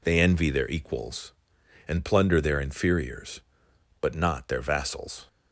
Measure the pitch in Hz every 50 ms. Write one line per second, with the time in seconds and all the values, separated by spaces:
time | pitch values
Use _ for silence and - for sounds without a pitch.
0 | _ 85 85 85 85 90 90 82 85 73 67 67 - - 78 80 - - 67 60
1 | 55 53 - - - - _ _ _ _ _ _ _ _ _ - - - 82 85
2 | 76 - 107 98 98 98 87 80 73 76 73 71 69 69 69 - - 90 87 85
3 | 65 64 - - - - - - _ _ _ _ _ _ _ _ _ _ _ _
4 | - 73 76 80 85 85 73 65 - - 64 64 65 73 73 73 65 - - -
5 | - - - - - _ _ _ _ _